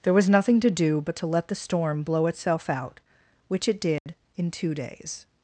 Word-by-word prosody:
There 180 - +4
was 200 0 +6
nothing 200 +4 +6
to 240 0 +5
do 155 -4 +1
but 165 +3 -5
to 170 - -4
let 170 +1 0
the 205 - -4
storm 160 -5 -2
blow 160 +1 +1
itself 165 0 -2
out, - - -4 0.5
which 190 +4 -2
it 215 -3 +1
did 160 -3 -2 0.2
in 175 -2 -2
two 165 -1 -4
days. 135 -5 -9
170 Hz, 210 wpm, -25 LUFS, 160-190 Hz, 0.5 s, was